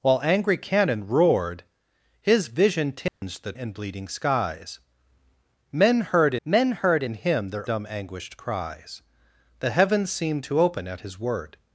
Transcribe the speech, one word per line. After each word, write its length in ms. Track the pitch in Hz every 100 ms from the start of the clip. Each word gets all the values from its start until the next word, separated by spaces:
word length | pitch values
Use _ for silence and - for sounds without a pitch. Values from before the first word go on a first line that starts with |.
While 180 | 135 131
angry 340 | 143 196 208 180
cannon 500 | - 196 185 110 98
roared, 560 | 131 175 110 87 87 _ _ _ _ _ _
His 260 | - 226 139
vision 440 | 117 202 170 143
tinged 500 | 135 - _ 92 -
the 100 | 104
and 180 | 117 120
bleeding 360 | 104 104 98 95
skies, 720 | - 147 131 92 80 - - _ _ _ _ _ _ _ _ _
Men 300 | 147 208 240
heard 340 | 190 175 151 123
Men 280 | 151 208 262
heard 320 | 208 185 156
in 100 | 131
him 360 | 113 180 143 98
their 200 | 101
dumb 220 | 113 110 104
anguished 480 | 107 95 92 - -
cries, 640 | - 101 82 76 - - _ _ _ _ _ _
The 120 | 127
heavens 380 | 120 190 208 190
seemed 360 | - 160 147
to 160 | - 143
open 260 | 175 170 92
at 140 | 92
his 180 | 98 92
word. 380 | 120 107 78 - _